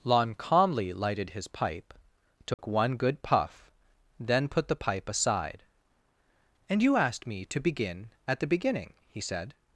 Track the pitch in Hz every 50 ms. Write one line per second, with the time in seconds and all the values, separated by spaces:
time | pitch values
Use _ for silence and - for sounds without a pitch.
0 | _ 123 123 120 117 113 110 - - - 165 175 196 190 151 117 98 90 90 95
1 | 101 104 104 104 98 87 - 107 - - - - 123 95 80 85 _ _ - -
2 | _ _ _ _ _ _ _ _ _ - - _ - 110 104 107 110 127 131 117
3 | 131 127 143 - - - 143 104 76 - - - - _ _ _ _ _ _ _
4 | _ _ _ _ 120 113 120 131 143 143 - 165 151 - 131 - - - 98 98
5 | - - 104 - - 120 107 92 80 - - - _ _ _ _ _ _ _ _
6 | _ _ _ _ _ _ _ _ _ _ _ _ _ - 190 208 233 277 277 240
7 | 156 123 110 - - 120 107 95 92 _ - 143 - 175 147 - 113 92 87 90
8 | 110 113 _ _ _ - 131 - 160 147 170 180 - 262 247 131 87 - - _
9 | _ _ _ 107 - - 95 87 87 123 - _ _ _ _